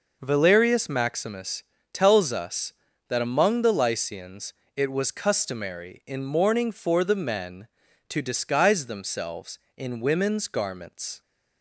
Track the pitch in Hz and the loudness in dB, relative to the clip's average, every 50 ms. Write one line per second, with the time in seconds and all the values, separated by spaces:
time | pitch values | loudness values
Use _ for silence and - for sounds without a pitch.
0 | _ _ _ _ 135 131 143 143 151 175 196 214 233 233 240 226 - - 143 127 | _ _ _ _ -2 0 2 6 6 8 8 8 6 4 2 0 0 -2 0 0
1 | 120 120 - - - 113 104 95 95 - - - _ _ _ _ _ _ - - | 0 0 -2 -6 -10 -10 -10 -10 -8 -10 -10 -10 _ _ _ _ _ _ -2 4
2 | 190 196 214 214 180 131 120 95 87 92 - - - - _ _ _ _ _ _ | 6 8 8 6 4 2 -4 -4 -6 -6 -8 -8 -8 -10 _ _ _ _ _ _
3 | _ _ 123 120 120 120 127 135 165 202 233 240 226 233 214 156 123 120 117 - | _ _ -2 -2 -2 0 4 4 4 4 4 4 2 2 4 4 2 2 2 -2
4 | - - 107 95 90 92 92 101 - - _ _ _ _ _ - 139 135 135 135 | -4 -8 -8 -12 -12 -14 -14 -14 -14 -16 _ _ _ _ _ -2 -2 -2 0 -2
5 | 135 - - - - 202 202 - - - 131 113 104 95 90 85 87 90 98 - | -4 -4 -6 -2 0 0 0 0 -2 -4 -6 -6 -6 -6 -8 -10 -12 -14 -16 -18
6 | _ - 135 135 135 135 147 160 185 208 226 233 240 233 202 - - 165 170 175 | _ -10 -8 -8 -6 -2 0 2 2 2 2 0 -2 -2 -6 -4 0 2 2 2
7 | 180 175 208 196 170 127 110 101 90 90 90 92 107 _ _ _ _ _ _ _ | 4 2 0 0 0 -4 -4 -4 -6 -8 -12 -16 -18 _ _ _ _ _ _ _
8 | _ _ - 156 131 127 120 - - - 147 143 170 202 214 175 135 117 110 101 | _ _ -6 -4 -4 -4 -6 -6 -4 -2 0 4 4 4 4 2 -2 -8 -10 -8
9 | 95 - - 104 85 85 85 85 - - - _ _ _ _ - 131 127 123 113 | -8 -8 -6 -6 -6 -6 -8 -10 -12 -14 -18 _ _ _ _ -10 -8 -6 -6 -2
10 | 113 135 156 175 196 208 214 214 208 - - 127 104 98 92 90 87 85 _ - | 0 0 2 2 0 0 -2 -4 -6 -4 -4 -4 -4 -4 -6 -10 -14 -16 _ -14
11 | - - - - _ _ _ _ _ _ _ _ | -12 -12 -12 -14 _ _ _ _ _ _ _ _